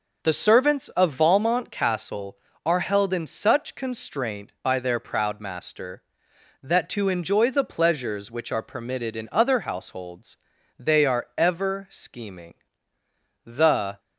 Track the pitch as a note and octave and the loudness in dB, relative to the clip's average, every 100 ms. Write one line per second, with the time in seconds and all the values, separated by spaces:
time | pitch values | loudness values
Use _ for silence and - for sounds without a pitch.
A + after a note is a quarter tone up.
0 | _ _ - D#3 - A3+ C#4 C#4+ - - | _ _ 0 2 6 6 6 0 -2 2
1 | F3+ B2+ D#3+ G3 A3 A#3+ A3 - B2+ A2 | 2 4 4 4 2 -2 -4 -2 0 0
2 | - G#2 G2 _ _ _ D#3 F3 E3+ G3+ | -4 -6 -10 _ _ _ -2 -2 2 2
3 | G3 F3+ D#3+ - - C#4+ - - C4 B3 | 2 -2 -2 0 2 2 0 -8 -6 -2
4 | - C#3+ A#2+ G#2 G#2 _ C3+ C3 B2 A#2+ | -2 -2 -4 -6 -12 _ -2 0 0 -2
5 | - A#2 G#2+ G#2 G#2 F2+ - - F#2 F#2+ | -2 -2 -2 -4 -8 -8 -8 -8 -10 -12
6 | _ _ _ _ _ _ C3+ F3 - G#3 | _ _ _ _ _ _ 0 0 0 -2
7 | G3 F3+ D#3+ G3+ B3 C4 B3 - E3+ D3+ | 0 0 0 2 2 2 -4 0 0 2
8 | B2 G2+ G2+ A#2 - A#2 - B2+ A#2 B2+ | -4 -6 -6 -8 -4 -6 -4 -10 -6 -4
9 | A#2 A2 A2 F3+ A#3+ B3+ C3 F#2 - F#2 | -4 -6 -2 2 2 2 -2 -6 -6 -10
10 | F2+ F2+ - - _ _ _ _ C3 D#3 | -10 -12 -16 -18 _ _ _ _ 0 2
11 | C#3 B2 - - F3 E3+ F#3+ G3 G3 - | 4 0 -4 0 0 2 -4 -4 -8 -8
12 | - A#2+ A2 F2+ E2+ - _ _ _ _ | -8 -8 -10 -10 -16 -20 _ _ _ _
13 | _ _ _ _ - A#2+ D#3 B2 G2 G2+ | _ _ _ _ -14 2 4 4 -2 -8
14 | _ | _